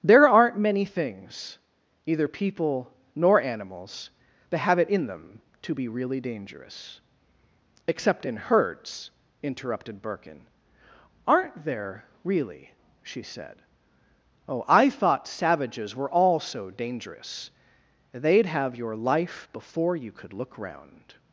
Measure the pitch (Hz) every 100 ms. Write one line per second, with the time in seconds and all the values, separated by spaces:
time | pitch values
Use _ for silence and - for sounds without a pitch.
0 | 165 240 294 220 240 196 208 202 196 -
1 | 139 95 110 - - - _ _ _ _
2 | - 156 151 - 196 196 160 131 120 _
3 | _ 147 175 208 127 110 98 92 98 -
4 | - _ _ _ _ 165 156 180 165 196
5 | 127 85 80 - _ _ - 135 123 117
6 | 127 135 123 110 98 71 - - - -
7 | _ _ _ _ _ _ _ _ - 165
8 | 208 175 139 107 - 226 98 - - -
9 | - _ _ _ 143 127 127 107 - 101
10 | 110 98 - 73 _ _ _ _ - -
11 | _ _ - 320 359 - 151 117 98 98
12 | _ _ 170 190 113 71 67 _ _ _
13 | - 120 - - 73 - _ _ _ _
14 | _ _ _ _ - 127 - 175 269 -
15 | 180 135 - - 165 165 127 117 104 113
16 | 139 175 185 165 - 127 95 98 120 120
17 | 95 - - - - _ _ _ _ _
18 | _ 123 151 196 190 156 131 120 117 110
19 | 120 151 175 - - 113 - 165 165 175
20 | 113 - 87 98 127 - 95 71 71 78
21 | _ - _